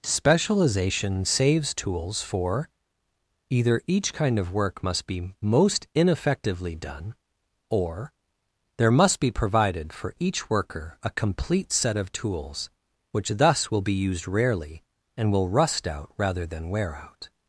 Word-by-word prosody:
Specialization 100 - +2
saves 140 - +3
tools 90 +2 -4
for, 90 -2 -3 0.8
either 120 -2 +2
each 195 +4 0
kind 130 -9 +1
of 90 -2 -4
work 100 -2 -2
must 90 -4 -2
be 90 0 -7
most 175 - +3
ineffectively 135 - +1
done, 80 +7 -11 0.6
or 85 -3 -3 0.7
there 115 -1 +5
must 185 +10 +6
be 140 -6 +2
provided 95 -8 0
for - - -9
each 180 +1 -2
worker 85 -6 -3
a - - -2
complete 170 - -2
set 110 -4 +3
of 95 -2 -4
tools - - -6 0.4
which 105 -2 -2
thus 145 +7 +4
will 105 -2 0
be 100 +1 -1
used 95 -2 -2
rarely 90 -7 -1 0.3
and 110 -2 +1
will 95 -2 +1
rust 150 - +2
out 75 -3 -9
rather 95 -4 -2
than 80 +1 -9
wear 100 -7 -3
out. 65 - -16
100 Hz, 140 wpm, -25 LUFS, 90-130 Hz, 0.8 s, must